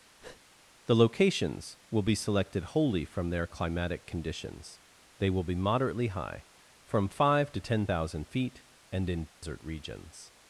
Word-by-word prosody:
The 120 Hz, -, +6 dB
locations 165 Hz, +12 st, +4 dB
will 110 Hz, -2 st, +2 dB
be 110 Hz, +1 st, +3 dB
selected 100 Hz, -3 st, 0 dB
wholly 110 Hz, -, +2 dB
from 85 Hz, +1 st, -4 dB
their 85 Hz, -1 st, -1 dB
climatic 85 Hz, +1 st, -3 dB
conditions. 80 Hz, -2 st, -8 dB, 0.4 s
They 100 Hz, -1 st, +2 dB
will 95 Hz, 0 st, 0 dB
be 90 Hz, +2 st, -2 dB
moderately 120 Hz, +5 st, +2 dB
high, 95 Hz, -4 st, -7 dB, 0.4 s
from 100 Hz, -, +1 dB
five 145 Hz, +5 st, +4 dB
to 100 Hz, -, -4 dB
ten 105 Hz, 0 st, +1 dB
thousand 80 Hz, -4 st, -2 dB
feet, 130 Hz, -1 st, -3 dB, 0.3 s
and 95 Hz, 0 st, -2 dB
in 85 Hz, -3 st, -2 dB
desert -, -, -12 dB
regions. 80 Hz, -2 st, -11 dB
95 Hz, 145 wpm, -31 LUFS, 85-115 Hz, 0.4 s, The